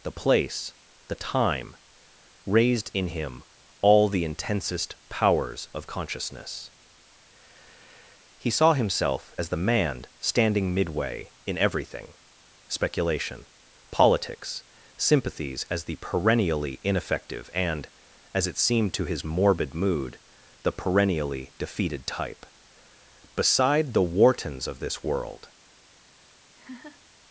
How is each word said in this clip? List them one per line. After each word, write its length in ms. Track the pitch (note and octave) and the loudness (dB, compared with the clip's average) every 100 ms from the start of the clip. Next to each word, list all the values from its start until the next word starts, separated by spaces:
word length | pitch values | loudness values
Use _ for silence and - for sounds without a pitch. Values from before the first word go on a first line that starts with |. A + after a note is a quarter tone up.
The 80 | F#2 | -8
place, 600 | - C3+ A#2+ C#2 - - - - - - | -4 2 2 2 -6 -12 -16 -20 -20 -12
the 60 | |
time, 600 | - - C3 G#2+ C#2 A1 - - - - - - - - | -10 -4 0 2 0 -6 -16 -20 -20 -20 -20 -20 -14 2
raised 420 | G#2+ B2 A#2+ - | 4 4 2 -2
in 160 | G2 F#2 | -4 -2
him 360 | E2 D2 B1+ - - - - | -4 -6 -10 -18 -20 -20 2
all 260 | G2+ G#2+ G#2 | 6 8 6
the 160 | G2 | 2
intensest 720 | D#2+ D#2 - G#2 - F2 - - - | -2 -4 -4 -4 -2 -6 -6 -12 -14
powers 580 | - G#2 E2 B1+ A#1 - | 2 4 4 0 -8 -10
of 140 | D2+ - | -10 -8
consciousness. 840 | - D#2+ C#2+ - C2 - - - - - - - - - - - - - - - - - - - - | -8 -6 -8 -8 -10 -12 -14 -16 -20 -20 -20 -20 -20 -20 -20 -20 -20 -20 -20 -20 -20 -20 -20 -20 -6
He 140 | A#2+ | -4
saw 220 | - D#3+ | 2 4
himself 600 | C#3+ G#2+ - D#2 C2+ - - | 4 0 0 -2 -2 -6 -8
as 120 | E2+ | -4
the 80 | E2 | -2
man 480 | F#2 A#2+ D#2+ B1+ - - | 0 2 0 -4 -12 -8
standing 540 | - - A2+ G#2 F#2+ | -2 2 2 2 0
midway 560 | F2+ E2+ D2 C2 A1+ G#1+ - - | 0 0 -2 -4 -6 -12 -12 -8
in 100 | F2 | 0
everything 560 | G2+ E2 - A#1 G#1 - - - - - - | 0 0 -6 -12 -14 -20 -20 -20 -20 -20 -12
speculation, 800 | - E2+ - E2+ D2+ - A#1+ - _ - - - | -4 -2 0 0 -2 -4 -10 -18 _ -20 -20 -8
politics, 720 | - A2+ E2+ - - - - - - - - | 4 6 6 0 -10 -10 -12 -14 -20 -20 -6
sympathies 680 | - D3 - - C#2+ C2 - | 2 2 2 -6 -8 -6 -6
as 140 | E2+ | -6
the 120 | - D#2+ | -4 -8
perennially 800 | - F2+ G2 A#2 F2+ D#2 D2 C2 | -4 0 2 4 2 0 -2 -4
ineffective 680 | G2 F#2+ - D2 - A#1 - | -2 -2 -2 -6 -4 -12 -6
and, 340 | F2+ F2+ D#2 C#2+ - - - - | -4 -2 -4 -8 -18 -20 -20 -4
as 120 | F#2+ F2+ | -2 -2
it 120 | - | -2
seemed 340 | - A#2+ G#2 | 0 2 0
to 120 | - | -2
his 200 | E2 D#2 | -4 -4
morbid 480 | D#2 E2 G2+ F2 D2 | -2 4 4 4 0
mood, 460 | D#2+ G2 D#2+ C2 - - - - - | 0 0 0 -4 -10 -20 -20 -20 -4
the 100 | F2 | -4
perennially 800 | - F#2+ F#2+ G2+ E2 C#2+ C2+ C2 - | -2 0 2 2 0 -2 -6 -10 -10
defeated 500 | D#2 - F2+ D2 - | -8 -2 -2 -2 -8
type, 380 | - C#2 - - - - - - - - - - | -6 -8 -8 -20 -20 -20 -20 -20 -20 -20 -20 -8
beside 600 | - F2 - C3 D3 D3+ | -2 0 2 2 2 2
the 80 | G#2+ | 2
Whartons 640 | F2 F2 B2 B2 F2 C2 D2 | 2 6 6 6 -6 -6 -8
of 120 | C#2 | -6
this 240 | C#2+ - | -6 -4
world. 460 | D#2 C#2 A1+ G#1+ - - - - _ - _ _ - - _ - - B3+ D4+ D4 - _ - | -2 -2 -4 -12 -18 -20 -20 -20 _ -20 _ _ -20 -20 _ -20 -20 -18 -18 -20 -20 _ -20